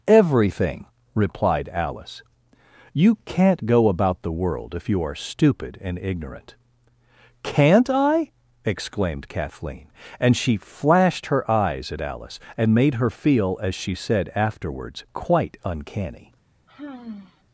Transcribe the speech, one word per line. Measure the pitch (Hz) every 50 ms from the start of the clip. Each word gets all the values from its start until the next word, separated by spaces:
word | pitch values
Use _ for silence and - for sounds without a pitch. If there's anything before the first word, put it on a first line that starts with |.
| _
"Everything," | - 214 220 202 165 139 120 107 98 - - 98 80 - - - _ _ _ _ _ _
replied | 110 104 90 - - 110 92 82 73 71 -
Alice. | - 87 82 73 64 57 - - - - _ _ _ _ _ _ _ _ _ _ _ _ - _
"You | _ 139 170 226 240 _ _
can't | - - 180 185 190 180 - 117
go | 110 120 120 113
about | 107 92 85 101 92 92 _ -
the | 87
world | 82 82 92 90 76 60 57 - -
if | 85 - -
you | 107 92 80
are | 73 71
stupid | - - - - - 160 143 127 - - - - -
and | - 92 87 87
ignorant." | 92 95 92 82 76 67 62 - _ - - _ _ _ _ _ _ _ _ _ _ _ _ _ _ _ _ _ -
"Can't | - - - 143 147 180 226 254
I?" | - 262 269 277 285 311 330 311 - _ _ _ _ _ _ _
exclaimed | 113 98 - - - - 107 98 87 76 71 67 -
Kathleen, | - 87 76 73 - - 82 73 65 - - _ _ - - - - -
and | - 127 127
she | - - 131 117
flashed | 98 - - - - - 147 165 185 185 180 - - -
her | - 147 131 - -
eyes | 113 110 101 87 71 67 67 -
at | 82 -
Alice | 78 71 64 58 60 - - - - - -
and | - 117 110 110
made | 117 131 151 139
her | 113 127 113
feel, | - - - 151 139 117 98 92 92 -
as | 104 95 92
she | - - - 92
said | - - - 117 101 87 - -
afterwards, | 101 107 107 - - - 80 67 65 62 60 - - - _ _
quite | - - - 170 165 117 - - - -
uncanny. | 98 85 76 73 - - 107 95 69 58 - - _ _ _ _ _ _ _ _ _ _ 277 294 285 262 247 240 233 214 202 190 180 _ _ _ _